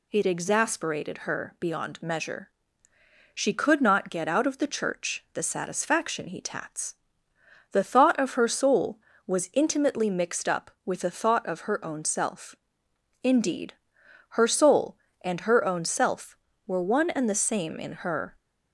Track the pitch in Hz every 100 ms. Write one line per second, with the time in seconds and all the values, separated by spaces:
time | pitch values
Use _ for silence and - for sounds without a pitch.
0 | _ 208 185 175 175 208 226 - 160 151
1 | - - - 156 - _ 175 156 - -
2 | 165 165 - - 202 _ _ _ _ _
3 | _ _ _ - 208 202 - 302 233 196
4 | - 175 160 180 269 262 285 - - -
5 | - - _ - 165 156 147 - - 311
6 | 330 - 165 185 - - - - - _
7 | _ _ _ _ _ - _ 202 190 247
8 | 302 - 262 - 233 - 269 233 - -
9 | _ _ - 185 - 262 311 302 285 233
10 | 214 180 175 - - 156 - _ - 180
11 | 180 - 226 233 - 165 - 208 165 156
12 | 156 - 156 - - - _ _ _ _
13 | _ _ 247 254 180 - 85 _ _ _
14 | _ - _ - 233 - 302 175 - _
15 | _ _ 180 175 214 233 196 175 165 -
16 | 240 - - _ _ _ - 185 180 254
17 | 330 - 233 196 - 220 160 - 147 156
18 | 185 151 90 _ _ _ _